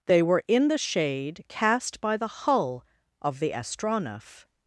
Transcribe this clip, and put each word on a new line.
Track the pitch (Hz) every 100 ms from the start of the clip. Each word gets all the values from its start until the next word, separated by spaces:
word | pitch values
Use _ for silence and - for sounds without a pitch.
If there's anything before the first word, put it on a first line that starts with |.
| -
They | 175
were | 170 180 -
in | 233 294
the | 302
shade | - 185 147 135 139 165 -
cast | - 220 240 - -
by | 214 214
the | 226
hull | - - 262 139 127 _ _ _ _
of | 147 135
the | 151
Astronef. | 120 117 - 214 220 143 104 - - _ _